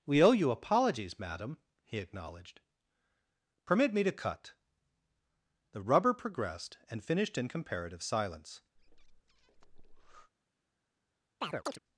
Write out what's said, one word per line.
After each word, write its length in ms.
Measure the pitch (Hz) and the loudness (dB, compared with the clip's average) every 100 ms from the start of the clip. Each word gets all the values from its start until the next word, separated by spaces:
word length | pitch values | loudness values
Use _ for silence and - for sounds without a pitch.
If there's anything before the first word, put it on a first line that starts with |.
"We 180 | - 143 | 4 8
owe 80 | 185 | 8
you 180 | 247 147 | 8 4
apologies, 680 | 113 - 214 254 127 95 - | 0 2 4 4 0 -8 -8
madam," 400 | 90 82 110 160 _ _ | -8 -6 -8 -10 _ _
he 160 | _ 110 | _ -8
acknowledged. 600 | 92 98 80 85 90 - _ _ _ _ _ _ _ _ _ _ | -8 -10 -10 -12 -18 -20 _ _ _ _ _ _ _ _ _ _
"Permit 280 | - 180 277 | 0 2 4
me 80 | 208 | 2
to 100 | 196 | 0
cut." 440 | - 98 78 - _ _ _ _ _ _ _ _ _ _ _ _ | -2 -6 -6 -16 _ _ _ _ _ _ _ _ _ _ _ _
The 100 | 107 | -10
rubber 320 | 98 151 240 | 2 4 4
progressed 640 | 247 233 165 95 85 - - _ | 0 -6 -4 -4 -4 -14 -18 _
and 140 | 123 | -10
finished 360 | - 170 214 - | -2 -2 0 -4
in 120 | 123 | -4
comparative 560 | 170 - 90 85 87 | -6 -6 -6 -6 -10
silence. 580 | - 113 101 80 78 - _ _ - - - - _ _ _ - - - - - - - - _ _ _ _ _ _ _ _ _ _ _ 214 - 302 - _ | -2 -2 -2 -6 -16 -20 _ _ -20 -20 -20 -20 _ _ _ -20 -20 -18 -18 -20 -20 -20 -20 _ _ _ _ _ _ _ _ _ _ _ -6 -4 -6 -8 _